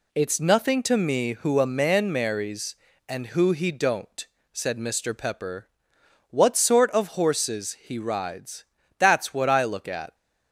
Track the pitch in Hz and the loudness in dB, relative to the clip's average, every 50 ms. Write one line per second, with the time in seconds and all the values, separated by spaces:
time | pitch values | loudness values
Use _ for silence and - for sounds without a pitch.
0 | _ _ _ 151 151 - - - 151 170 196 226 220 269 262 262 247 - 247 220 | _ _ _ -2 0 0 0 -2 4 4 4 4 4 0 0 0 2 0 2 2
1 | 185 151 135 127 120 120 117 - - 151 139 139 131 127 127 135 143 156 185 202 | 2 0 0 0 0 -2 -4 -4 -2 0 2 2 2 2 0 0 0 2 2 2
2 | 208 202 160 127 117 110 107 104 104 104 104 107 - - - _ _ _ _ _ | 0 0 -2 -2 -2 -2 -2 -2 -4 -6 -8 -10 -10 -12 -12 _ _ _ _ _
3 | _ - 131 127 123 110 - 170 175 185 180 147 175 180 151 120 143 131 117 98 | _ -10 -10 -10 -10 -4 0 2 2 2 2 0 -2 -4 -2 0 0 0 0 -2
4 | - _ _ - - _ _ _ _ _ _ - - 131 117 117 113 117 113 - | -6 _ _ -16 -16 _ _ _ _ _ _ -6 -6 -4 -4 -4 -6 -4 -4 -4
5 | - 123 110 - - 120 107 _ 101 92 92 95 - _ _ _ _ _ _ _ | -4 -6 -8 -4 -6 -8 -6 _ -8 -10 -10 -10 -14 _ _ _ _ _ _ _
6 | _ _ _ _ _ _ - 127 180 247 240 - - - 240 240 254 240 - 220 | _ _ _ _ _ _ 4 4 4 4 6 2 2 4 6 4 4 4 2 -2
7 | 208 - - 185 170 156 143 - - - 113 104 98 - - _ _ - 127 117 | -2 -2 -2 0 0 2 2 0 -4 -4 -6 -8 -8 -10 -12 _ _ -10 -8 -6
8 | 107 113 107 101 92 87 87 98 - - - - _ _ _ _ _ _ _ _ | -4 -4 -4 -4 -4 -6 -10 -12 -16 -18 -18 -18 _ _ _ _ _ _ _ _
9 | 180 190 175 - - - - 135 131 131 135 135 127 113 104 98 _ 98 92 82 | 4 4 4 4 0 -8 -4 -2 2 2 2 2 2 0 -6 -8 _ -8 -8 -8
10 | 80 - _ _ _ _ _ _ _ _ | -10 -12 _ _ _ _ _ _ _ _